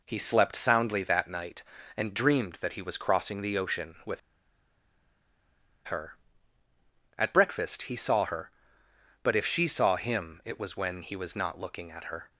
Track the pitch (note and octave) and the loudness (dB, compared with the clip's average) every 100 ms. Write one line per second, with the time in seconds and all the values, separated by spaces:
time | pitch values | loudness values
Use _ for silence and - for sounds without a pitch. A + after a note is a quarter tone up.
0 | - A2+ - A2+ G2+ - - A#2 A#2 G#2 | -6 -2 4 6 4 4 4 4 4 -2
1 | F#2 F2 E2+ F2 F2 - - - - - | 2 0 0 -8 -8 -12 -16 -20 -12 -4
2 | A2 G2+ C3+ C#3+ G2 - F2+ - F2+ - | -2 2 4 4 0 -4 -6 -4 -6 -4
3 | - F#2 - G2+ G#2 G2+ F#2 - D#2+ F2+ | 2 2 2 -4 0 0 0 -4 -6 -10
4 | - F#2 _ _ _ _ _ _ _ _ | -8 -8 _ _ _ _ _ _ _ _
5 | _ _ _ _ _ _ _ _ - E2 | _ _ _ _ _ _ _ _ -6 -4
6 | D#2+ - _ _ _ _ _ _ _ _ | -4 -16 _ _ _ _ _ _ _ _
7 | _ - A2 F3+ G3 - E2+ - - B2 | _ -4 2 4 4 2 -4 -6 -6 -4
8 | - A2 F#2 E2 - _ _ _ _ _ | 2 2 2 -4 -8 _ _ _ _ _
9 | _ _ B2 G#2+ - - E3+ - G#2+ F2+ | _ _ 0 2 0 0 0 4 2 2
10 | G2 A2+ E2 D#2+ - - G2 - F#2 F2+ | 0 -2 -4 -12 -10 -6 -6 -4 -4 -4
11 | E2+ G2 F2+ G2 F#2 E2+ F#2 - E2+ E2 | -8 -6 -6 -4 -4 -4 -10 -10 -12 -12
12 | - E2 - | -10 -10 -10